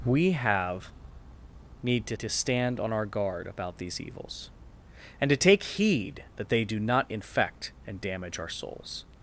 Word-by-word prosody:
We 150 +10 +5
have 100 - 0 0.9
need 120 -2 +1
to 115 - -4
to 110 - -5
stand 125 0 +1
on 110 +1 -2
our 110 0 0
guard 100 -2 -3
about 90 -1 -8
these 90 -4 -6
evils, - - -11 0.7
and 140 - +2
to 145 - +7
take 195 +7 +8
heed 195 - +1
that - - -7
they 115 -1 +4
do 110 0 -3
not 125 +5 +3
infect 110 -3 -2 0.2
and 95 - -10
damage 95 -3 -6
our - - -7
souls. - - -8
110 Hz, 165 wpm, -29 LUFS, 95-125 Hz, 0.9 s, take